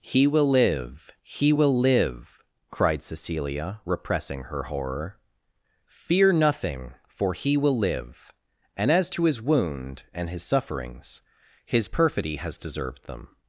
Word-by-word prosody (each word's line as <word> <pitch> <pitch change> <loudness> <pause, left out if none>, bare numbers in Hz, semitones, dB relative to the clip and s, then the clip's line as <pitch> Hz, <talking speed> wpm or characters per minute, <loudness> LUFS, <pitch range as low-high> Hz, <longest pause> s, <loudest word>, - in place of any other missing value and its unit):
"He 130 +2 +3
will 145 0 +3
live, 75 - +1
he 145 +1 +1
will 145 -4 +3
live!" 125 - 0 0.3
cried - - 0
Cecilia, 80 +6 -1
repressing 65 -1 -3
her - - -7
horror, 70 +8 -7 0.7
"fear 195 +3 +3
nothing, 145 - 0
for 95 -2 -3
he 140 +8 0
will 140 -3 +2
live; 95 - -4 0.4
and 130 - 0
as 175 +2 +4
to 170 - 0
his 140 -9 +1
wound 70 - -2
and 85 0 -6
his 90 -1 -3
sufferings, 70 - 0 0.4
his 115 -5 +3
perfidy 90 - 0
has - - -1
deserved - - -5
them. - - -14
105 Hz, 135 wpm, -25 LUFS, -, 0.7 s, as